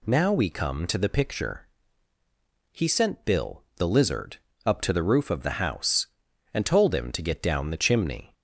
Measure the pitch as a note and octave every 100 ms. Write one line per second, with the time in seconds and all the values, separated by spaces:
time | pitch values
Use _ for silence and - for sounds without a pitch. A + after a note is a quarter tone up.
0 | - C3 F#3 G3 F#2+ - D2 C2+ F2 F#2+
1 | G2 - C#3 - G#1 - - _ _ _
2 | _ _ _ _ _ _ _ - E3 -
3 | A3+ - - F2+ G#1 G1+ _ _ F2 A#2
4 | C#3 A1+ - - _ _ - G#2 - F2
5 | E2+ C3+ - D#2 C#2 - E2 - - -
6 | - _ _ _ _ A#2 - F#3 G#3 C#2
7 | A#1+ - D#2+ D#2 F2 D2 D2 D#2+ - A#2+
8 | E2 A1 - _